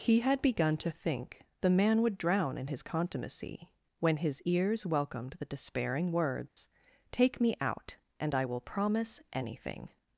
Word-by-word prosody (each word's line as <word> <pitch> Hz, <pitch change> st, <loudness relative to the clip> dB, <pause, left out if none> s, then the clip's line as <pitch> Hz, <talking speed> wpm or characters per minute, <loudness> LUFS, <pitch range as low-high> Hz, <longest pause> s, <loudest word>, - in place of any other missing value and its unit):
He 230 Hz, -1 st, +5 dB
had 270 Hz, +2 st, +2 dB
begun 165 Hz, -, +3 dB
to 170 Hz, -, -2 dB
think 155 Hz, -6 st, -5 dB, 0.2 s
the 185 Hz, -, +4 dB
man 210 Hz, +5 st, +5 dB
would 230 Hz, -4 st, +2 dB
drown 175 Hz, -4 st, +1 dB
in 135 Hz, -, -6 dB
his 140 Hz, -3 st, -3 dB
contumacy, 170 Hz, +2 st, -4 dB, 0.3 s
when 160 Hz, -2 st, +3 dB
his 150 Hz, -4 st, -1 dB
ears 185 Hz, +6 st, +2 dB
welcomed 145 Hz, -6 st, -2 dB
the 145 Hz, -, -7 dB
despairing 135 Hz, +4 st, -1 dB
words 165 Hz, -6 st, -2 dB, 0.4 s
"Take 250 Hz, +1 st, +3 dB
me 235 Hz, -1 st, +4 dB
out, -, -, -4 dB, 0.2 s
and 150 Hz, -2 st, -1 dB
I 130 Hz, 0 st, +3 dB
will 125 Hz, -1 st, -3 dB
promise 215 Hz, -, -1 dB
anything." -, -, -7 dB
170 Hz, 160 wpm, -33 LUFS, 145-215 Hz, 0.4 s, He